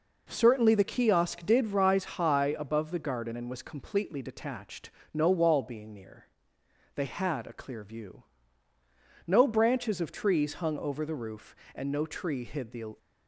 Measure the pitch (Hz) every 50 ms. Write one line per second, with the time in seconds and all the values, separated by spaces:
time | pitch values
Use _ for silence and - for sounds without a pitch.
0 | _ _ _ _ _ - - - 226 233 254 269 233 220 226 196 196 - - -
1 | 247 226 190 - 226 - - - 165 165 220 254 240 208 196 196 190 190 190 196
2 | - - - - 175 160 143 139 143 143 147 - 147 127 151 151 156 160 175 170
3 | - 151 127 120 117 113 113 120 120 120 131 - - - - 139 - - - 202
4 | 208 - 139 143 117 131 - - - 151 127 98 101 - - - - - _ -
5 | - _ - 151 156 180 190 170 170 170 160 139 120 117 120 107 107 110 107 101
6 | 95 107 107 107 - _ _ _ _ _ _ _ _ _ _ _ _ _ _ -
7 | 139 143 - - 190 185 156 123 110 - - - - - 123 110 104 98 113 113
8 | 110 95 - 117 - _ _ _ _ _ _ _ _ _ _ _ _ _ _ _
9 | _ _ - - - - 180 226 262 247 202 220 226 233 254 247 - 226 196 151
10 | 170 143 - - - 208 185 156 147 147 - - 180 160 156 143 - 147 135 139
11 | 156 143 160 135 117 110 110 104 - - - _ - - - 147 139 139 139 147
12 | 156 156 - - - 175 143 127 120 110 - 147 123 110 117 117 113 110 110 _
13 | _ _ _ _ _